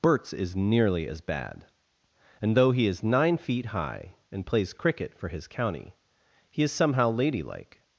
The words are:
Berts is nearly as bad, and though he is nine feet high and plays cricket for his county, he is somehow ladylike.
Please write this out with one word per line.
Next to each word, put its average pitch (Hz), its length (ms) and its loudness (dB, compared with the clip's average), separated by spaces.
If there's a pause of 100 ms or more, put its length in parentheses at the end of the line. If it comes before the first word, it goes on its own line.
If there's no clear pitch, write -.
Berts 156 320 2
is 90 220 -4
nearly 98 520 2
as 80 140 -8
bad, 55 460 -8 (760)
and 110 140 2
though 127 160 6
he 123 160 2
is 92 160 -2
nine 139 320 4
feet 120 320 -4
high 76 480 -6 (160)
and 98 140 -8
plays 101 260 0
cricket - 420 -2
for - 140 -10
his 80 180 -8
county, 92 480 -6 (560)
he 151 140 -2
is 147 80 -2
somehow 131 380 2
ladylike. 113 720 -4 (160)